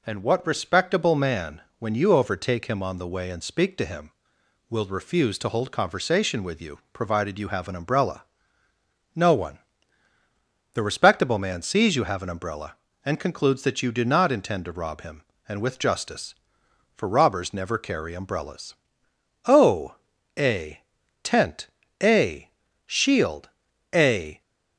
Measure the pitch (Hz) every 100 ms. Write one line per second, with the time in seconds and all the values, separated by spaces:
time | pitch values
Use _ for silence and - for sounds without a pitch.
0 | - 104 107 180 - 147 - 180 185 185
1 | 170 151 139 113 80 76 _ _ 120 113
2 | 190 160 123 95 - 117 - 104 95 92
3 | 87 92 90 87 - - 185 - 78 82
4 | 76 _ _ _ _ _ _ 113 98 95
5 | - 175 123 95 107 113 127 - 92 95
6 | - 175 208 123 90 80 80 71 _ -
7 | 90 104 101 98 101 95 90 92 82 131
8 | 120 71 _ _ _ _ _ _ _ _
9 | _ 165 175 131 78 73 _ _ _ _
10 | _ _ _ _ _ _ _ - 104 -
11 | 185 208 143 107 95 90 - 202 226 143
12 | 113 98 92 87 85 76 76 - _ _
13 | 139 151 180 - 143 135 139 127 123 117
14 | 117 156 180 117 - 101 85 85 82 76
15 | 85 76 _ _ - 101 120 - 127 92
16 | - 67 - - _ _ _ _ _ -
17 | 98 117 156 95 87 98 95 113 - 82
18 | 82 87 95 92 71 64 - - _ _
19 | _ _ _ _ - 285 190 90 67 -
20 | _ _ _ - 139 101 78 - _ _
21 | _ _ - 240 156 - - _ _ _
22 | 202 220 110 73 - _ _ _ _ -
23 | - 269 104 73 - _ _ _ _ 175
24 | 143 107 78 - _ _ _